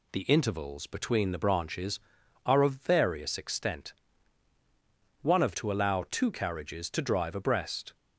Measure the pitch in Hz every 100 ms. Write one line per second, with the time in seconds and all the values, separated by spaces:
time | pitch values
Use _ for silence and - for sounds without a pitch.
0 | _ - - 151 127 80 71 71 - -
1 | - 117 98 90 101 92 82 - 95 -
2 | _ _ _ _ - 135 143 135 - 175
3 | 107 78 76 - - - 110 78 - -
4 | _ _ _ _ _ _ _ _ _ _
5 | _ _ 143 180 127 - 107 101 101 95
6 | 87 - 247 - 90 82 76 82 85 -
7 | 135 98 82 95 - 110 82 - - _
8 | _